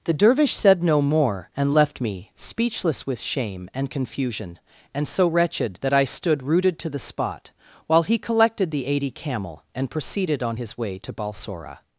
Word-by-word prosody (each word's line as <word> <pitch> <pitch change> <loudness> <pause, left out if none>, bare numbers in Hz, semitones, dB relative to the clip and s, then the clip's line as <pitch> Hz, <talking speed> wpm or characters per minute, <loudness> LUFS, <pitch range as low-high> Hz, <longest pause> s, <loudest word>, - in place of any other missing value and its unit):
The 165 - +2
dervish 250 - +5
said 195 -4 +6
no 160 -4 +4
more 140 - +1
and 140 +1 +1
left 150 -2 +4
me, 105 -5 -5
speechless 225 - -2
with 130 -3 -4
shame 95 -9 -4
and 135 +1 -3
confusion, 120 - -4 0.3
and 145 +1 -2
so 185 - +3
wretched 170 - +1
that 135 0 -1
I 140 0 +6
stood 150 +1 -1
rooted 175 +4 +2
to 165 - -5
the 140 -1 -5
spot, - - -5 0.4
while 165 +1 +6
he 230 +6 +2
collected 225 -4 +2
the 140 -4 -3
eighty 140 -1 0
camel 100 - -6
and 130 +1 -3
proceeded 155 0 -2
on 115 -1 -2
his 115 -2 -7
way 100 -6 -4
to 105 - -9
Balsora. 100 - -8
140 Hz, 180 wpm, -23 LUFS, 115-165 Hz, 0.4 s, said